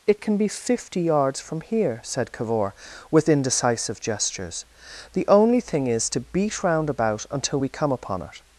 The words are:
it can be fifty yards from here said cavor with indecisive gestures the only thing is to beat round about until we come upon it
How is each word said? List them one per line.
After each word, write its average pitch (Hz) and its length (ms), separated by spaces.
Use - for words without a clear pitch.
it 208 120
can 208 180
be 214 100
fifty - 540
yards 147 380
from 160 220
here 165 420
said - 280
cavor 110 420
with 160 180
indecisive 127 720
gestures - 680
the - 140
only 226 340
thing 139 260
is 113 220
to - 100
beat 190 440
round 160 260
about 110 420
until 139 280
we 135 100
come 147 240
upon 98 300
it - 200